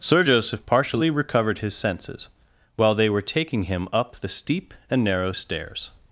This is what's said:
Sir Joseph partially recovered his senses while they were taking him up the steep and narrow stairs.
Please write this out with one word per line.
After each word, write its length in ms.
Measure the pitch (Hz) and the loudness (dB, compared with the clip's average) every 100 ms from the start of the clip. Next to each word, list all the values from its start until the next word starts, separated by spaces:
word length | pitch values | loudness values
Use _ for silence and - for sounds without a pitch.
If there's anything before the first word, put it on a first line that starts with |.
Sir 200 | - 165 | 4 4
Joseph 440 | 170 120 104 107 | 6 4 2 -8
partially 440 | - 123 139 - 165 | 0 0 2 0 0
recovered 500 | 147 139 120 110 104 | 0 0 0 2 -2
his 160 | 107 | -4
senses 540 | - 110 92 - - - _ _ _ _ - | -2 -2 -4 -10 -14 -16 _ _ _ _ 2
while 180 | 110 | 2
they 140 | 107 110 | 4 2
were 120 | 104 | 2
taking 420 | - - 160 113 | 0 -2 -2 -2
him 260 | 90 92 95 | -2 -2 0
up 300 | 110 123 - | -2 -2 -8
the 80 | - | -6
steep 440 | - - 175 - - _ | -6 -2 -4 -4 -20 _
and 140 | 131 | 0
narrow 300 | 107 92 92 | 2 0 -2
stairs. 580 | 92 - 82 80 - - - _ | -4 -6 -8 -8 -12 -14 -18 _